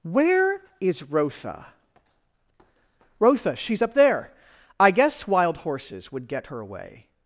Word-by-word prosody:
"Where 370 - +1 0.2
is 180 -4 -2
Rotha?" 145 0 -5 1.5
"Rotha! 245 +3 +2
she's 225 0 -4
up 230 0 -1
there. 280 0 +3 0.5
I 195 0 +7
guess 285 +3 +1
wild 180 -4 +1
horses 135 - -10
would 130 -2 -11
get 135 +2 -9
her 125 -5 -13
away. 100 -3 -16
185 Hz, 125 wpm, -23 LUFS, -, 1.5 s, I